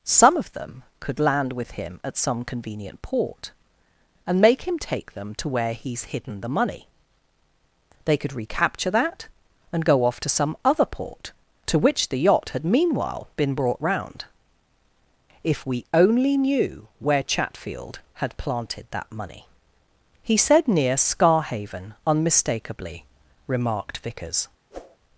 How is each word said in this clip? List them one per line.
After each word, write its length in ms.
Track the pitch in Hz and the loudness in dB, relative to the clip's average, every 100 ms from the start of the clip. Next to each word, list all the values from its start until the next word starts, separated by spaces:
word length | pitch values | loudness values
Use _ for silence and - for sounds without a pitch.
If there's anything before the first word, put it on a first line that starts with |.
Some 320 | - - 240 349 | 2 8 8 6
of 140 | - | -6
them 300 | - - 131 - _ | -10 -12 -14 -20 _
could 200 | - 135 | -8 0
land 340 | 151 143 131 | 0 0 -2
with 180 | 123 117 | -4 -8
him 280 | - 87 90 | -8 -10 -8
at 140 | 139 - | -8 -4
some 260 | - 120 | -2 -4
convenient 580 | 120 123 113 107 101 - | -4 -8 -8 -10 -12 -12
port 500 | - 262 180 - - _ _ _ _ _ _ _ | -6 -4 -4 -6 -18 _ _ _ _ _ _ _
and 160 | - 185 | -2 4
make 220 | 214 269 | 6 4
him 140 | - 339 | -2 -4
take 360 | - 113 - | -4 -6 -6
them 220 | - 101 | -12 -10
to 140 | 110 151 | -8 -2
where 240 | 127 117 | -2 -2
he's 320 | 113 135 120 | -4 -8 -8
hidden 360 | - 131 - 101 | -6 -8 -8 -8
the 80 | 113 | -4
money; 380 | 156 233 - - _ _ _ _ _ _ _ _ _ _ _ | -2 -2 -4 -16 _ _ _ _ _ _ _ _ _ _ _
they 120 | - 151 | -2 0
could 160 | 139 | -2
recapture 580 | 135 107 - 170 - 185 | -8 -8 -2 -2 0 0
that 360 | 208 320 349 - _ _ _ _ | 0 0 -6 -20 _ _ _ _
and 140 | 170 | -2
go 180 | 160 139 | 4 4
off 160 | 123 - | 2 0
to 80 | - | -4
some 260 | - 147 - | -2 -2 0
other 220 | 269 302 - | 0 2 0
port, 460 | - - - - _ _ _ - | -2 -10 -10 -18 _ _ _ 0
to 100 | 156 | 4
which 320 | 151 - - | 4 2 -4
the 100 | 127 | 2
yacht 300 | 175 175 - | 4 4 0
had 160 | 131 | -4
meanwhile 640 | 160 247 349 202 71 62 - | 2 2 4 0 -2 -6 -10
been 180 | - 139 | -2 -2
brought 260 | 135 127 - | 0 0 0
round. 460 | 156 180 - - - _ _ _ _ _ _ _ _ _ _ _ | -2 -4 -6 -14 -18 _ _ _ _ _ _ _ _ _ _ _
If 240 | 165 147 - | -2 -2 -2
we 180 | 123 - | -6 2
only 420 | 165 190 233 269 | 4 6 4 2
knew 520 | 277 269 277 139 69 - _ | 2 2 0 0 -4 -18 _
where 240 | 135 143 | 0 0
Chatfield 760 | - - - - - 64 62 - _ | 0 -2 -2 -6 -10 -10 -10 -14 _
had 240 | - 131 - | -6 -6 -4
planted 500 | - 120 117 - - | -4 -4 -6 -12 -8
that 220 | 104 - | -10 -8
money" 360 | 110 98 - - _ _ _ _ _ _ _ | -10 -10 -14 -20 _ _ _ _ _ _ _
"He 120 | - | 0
said 320 | 220 - 302 311 | 0 6 6 6
near 280 | 175 127 | 4 4
Scarhaven, 1000 | 135 - - 170 160 147 110 101 92 98 - - | 2 0 4 4 4 0 -8 -8 -12 -14 -4 0
unmistakably," 1000 | 156 160 - - 113 - - 90 82 - _ _ _ | 2 4 2 0 -4 -6 -10 -10 -12 -18 _ _ _
remarked 540 | - 127 120 104 - - | -4 -2 0 -2 -6 -10
Vickers. 480 | 117 - 82 - - _ _ - - _ _ | -10 -10 -6 -6 -6 _ _ -20 -20 _ _